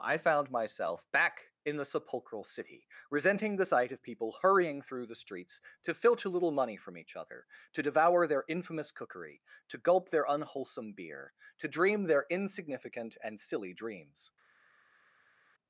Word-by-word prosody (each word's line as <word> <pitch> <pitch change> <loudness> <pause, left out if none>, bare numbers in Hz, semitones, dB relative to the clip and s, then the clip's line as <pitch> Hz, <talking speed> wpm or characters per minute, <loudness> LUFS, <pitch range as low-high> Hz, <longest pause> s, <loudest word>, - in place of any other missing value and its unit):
I - - +2
found 155 -3 +3
myself 115 -4 -3
back - - +3
in 150 0 -3
the 140 - -4
sepulchral 140 - -6
city - - -13 0.2
resenting 195 +7 +2
the 190 -1 +2
sight 125 -6 +3
of 135 - -10
people 115 -2 -8
hurrying 180 -7 +5
through 125 -2 -9
the 115 - -13
streets 415 - -12 0.2
to - - -1
filch 235 0 +4
a 200 - -2
little 180 -3 +1
money 125 -7 0
from 90 - -16
each 80 - -16
other, - - -13 0.3
to 155 - -2
devour 165 +4 +6
their 150 -4 0
infamous 160 -2 -5
cookery, - - -14 0.3
to - - -10
gulp 185 +2 +4
their 165 - +3
unwholesome 140 -7 -4
beer, - - -13 0.2
to - - -5
dream 195 +5 +3
their 145 -5 +4
insignificant 170 - -6
and 105 -1 -9
silly 90 -2 -6
dreams. 95 -8 -12
150 Hz, 160 wpm, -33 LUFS, 125-180 Hz, 0.3 s, devour